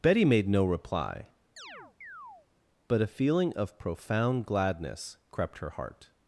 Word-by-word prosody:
Betty 190 Hz, +7 st, +7 dB
made 110 Hz, -8 st, +5 dB
no 100 Hz, -1 st, +4 dB
reply, 90 Hz, -2 st, -3 dB, 1.6 s
but 115 Hz, -2 st, +3 dB
a 110 Hz, -, +2 dB
feeling 160 Hz, +9 st, +2 dB
of 105 Hz, 0 st, -4 dB
profound 110 Hz, +6 st, -1 dB
gladness 95 Hz, -5 st, -2 dB
crept -, -, -4 dB
her -, -, -8 dB
heart. -, -, -11 dB
105 Hz, 125 wpm, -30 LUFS, 95-130 Hz, 1.6 s, Betty